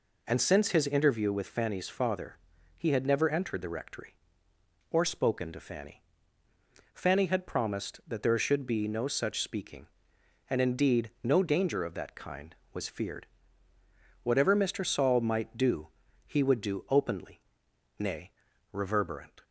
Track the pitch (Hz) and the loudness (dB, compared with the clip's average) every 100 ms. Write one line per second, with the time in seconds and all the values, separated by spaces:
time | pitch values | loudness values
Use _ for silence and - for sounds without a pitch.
0 | _ _ - 123 - 196 208 165 139 143 | _ _ -2 0 4 4 4 0 2 4
1 | 151 113 104 98 95 - 113 95 90 - | 4 4 0 0 -2 -2 -2 -2 -6 -2
2 | 120 95 76 - _ _ - _ 165 139 | -2 -2 -6 -14 _ _ -20 _ 0 0
3 | 131 139 156 160 190 95 87 82 - - | 2 2 2 0 -2 -6 -6 -8 -10 -14
4 | - _ _ _ _ _ _ _ _ 165 | -16 _ _ _ _ _ _ _ _ 0
5 | 170 - 123 107 82 80 - 78 73 - | 0 2 0 0 -8 -10 -12 -12 -12 -18
6 | _ _ _ _ _ _ _ - _ - | _ _ _ _ _ _ _ -20 _ -2
7 | 180 190 185 185 180 135 110 101 - - | 2 2 2 0 0 -2 0 -2 -6 -14
8 | - 110 120 113 - 143 123 113 107 110 | -10 -2 2 2 2 0 0 -2 0 -2
9 | 135 - 110 - - 107 - 69 82 _ | -4 -2 -4 -4 -4 -6 -8 -18 -18 _
10 | _ _ _ _ _ 127 127 127 143 120 | _ _ _ _ _ 0 0 2 4 4
11 | 117 _ 120 160 180 147 190 101 85 85 | 0 _ 0 2 2 0 0 -2 -4 -6
12 | 76 - - 71 78 - _ 92 - - | -8 -10 -12 -10 -12 -20 _ -10 -10 -6
13 | 101 76 - _ _ _ _ _ _ _ | -6 -6 -14 _ _ _ _ _ _ _
14 | - _ 120 120 147 208 190 - - - | -20 _ 0 4 4 4 2 -2 -4 0
15 | 135 123 117 110 110 113 127 82 78 _ | 2 4 2 -2 -4 0 0 0 -6 _
16 | _ _ _ 147 135 123 101 98 - 139 | _ _ _ 0 2 2 0 -4 2 2
17 | - 95 - - _ _ _ _ _ _ | 2 -6 -8 -20 _ _ _ _ _ _
18 | 104 80 90 _ _ _ _ 98 95 104 | -4 -4 -10 _ _ _ _ -6 -2 0
19 | 85 73 78 - _ | -2 -8 -12 -20 _